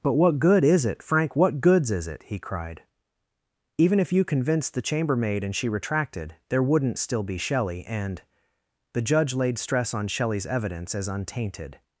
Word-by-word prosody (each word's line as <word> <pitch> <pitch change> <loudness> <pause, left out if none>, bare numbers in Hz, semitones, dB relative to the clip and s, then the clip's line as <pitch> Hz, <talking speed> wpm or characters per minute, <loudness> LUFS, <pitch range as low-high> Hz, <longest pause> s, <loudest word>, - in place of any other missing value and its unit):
"But 140 - +2
what 165 -2 +4
good 190 +6 +6
is 155 0 +5
it, 105 - -3
Frank, 155 -3 +1
what 155 -3 +3
goods 175 -9 +5
is 85 -5 -3
it?" 75 - -11
he 100 - -8
cried. 85 -4 -9 1.0
"Even 185 +5 +5
if 185 - 0
you 190 +1 +4
convinced 155 0 0
the 125 - -3
chambermaid 120 -9 -1
and 100 0 -5
she 120 - -1
retracted; 105 - -3
there 130 +1 +2
wouldn't 135 -4 +1
still 120 -5 -2
be 95 -2 -6
Shelley, 90 -6 -2
and 100 -5 -6 0.7
the 120 - -1
Judge 150 +3 +2
laid 125 -3 -1
stress 125 -2 -1
on 105 -3 -3
Shelley's 105 -2 -2
evidence 100 -8 -4
as 100 -1 -4
untainted." 95 - -7
125 Hz, 180 wpm, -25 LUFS, 100-155 Hz, 1.0 s, good